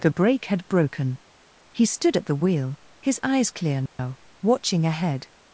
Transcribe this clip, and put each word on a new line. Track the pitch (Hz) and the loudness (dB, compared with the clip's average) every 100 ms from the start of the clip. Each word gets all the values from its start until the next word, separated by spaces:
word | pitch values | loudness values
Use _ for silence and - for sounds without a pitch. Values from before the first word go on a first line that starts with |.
The | 165 | 0
brake | - 202 269 | 2 2 2
had | - 190 - | -2 -4 0
broken. | 185 147 - 131 127 _ _ _ _ _ | 0 0 0 -4 -4 _ _ _ _ _
He | - | 0
stood | 233 - 339 | 0 2 0
at | - - | 0 -2
the | |
wheel, | 143 180 165 131 143 - - | 0 2 0 -2 -6 -14 -6
his | 269 - | -4 -2
eyes | 254 269 233 | 0 0 0
clear | - 160 135 | -2 -2 -2
now, | 131 - 127 135 - - | -4 -6 -8 -8 -18 -4
watching | 196 247 - 180 | 0 0 0 0
ahead. | 160 160 175 135 - _ _ | 0 0 -2 -2 -8 _ _